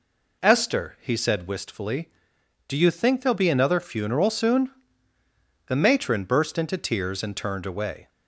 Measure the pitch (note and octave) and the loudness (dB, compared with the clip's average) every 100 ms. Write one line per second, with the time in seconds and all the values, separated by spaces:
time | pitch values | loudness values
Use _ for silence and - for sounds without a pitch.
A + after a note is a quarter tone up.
0 | _ _ _ _ F#3+ A#3+ - G#2 E2 - | _ _ _ _ 4 4 2 -2 -4 -10
1 | - A#2 - G#2 F2 G2 - - G2+ C3+ | -4 -2 0 -2 -2 -8 -8 -8 -6 -6
2 | E3 _ _ _ _ _ - C#3 E3+ - | -8 _ _ _ _ _ -8 2 2 4
3 | B3 C4 C4 G3 F#3 C3 C#3 F3 - A2 | 0 2 0 2 2 4 2 2 -2 -4
4 | G#2 B2+ G#3 - A3+ C4 C4 _ _ _ | -2 0 0 0 2 2 0 _ _ _
5 | _ _ _ _ _ _ _ C3 G3 C#4 | _ _ _ _ _ _ _ 2 4 2
6 | - A2 F#2 C3 D#3 - D#3+ F#3 - G#2+ | 0 -2 2 0 0 -4 -4 -6 -4 -2
7 | F#2 F#2+ G#2 G2 G#2 G2 F#2+ F#2 G#2 D2 | -2 -4 -8 -6 -6 -4 -6 -6 -6 -8
8 | - _ | -18 _